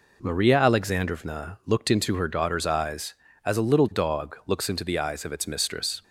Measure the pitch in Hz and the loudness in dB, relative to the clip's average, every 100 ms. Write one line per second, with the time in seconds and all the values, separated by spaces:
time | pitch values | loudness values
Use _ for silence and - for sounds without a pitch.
0 | _ _ 92 85 110 139 131 117 98 92 | _ _ -4 2 4 6 6 4 2 -2
1 | 90 85 82 78 76 95 - 110 - 107 | -2 -4 -8 -10 -12 -12 0 0 4 2
2 | - 92 85 80 85 85 82 80 78 76 | 2 -2 -2 0 -2 -2 0 0 -2 -6
3 | - - _ _ 104 104 113 147 123 98 | -12 -14 _ _ -2 0 2 4 4 2
4 | 82 76 76 - - 95 - 90 87 85 | 0 -2 -6 -14 -4 -2 -2 -4 -4 -2
5 | 76 76 78 73 - 76 - - - - | -2 -4 -8 -8 -6 -4 -6 -4 -6 -8
6 | _ | _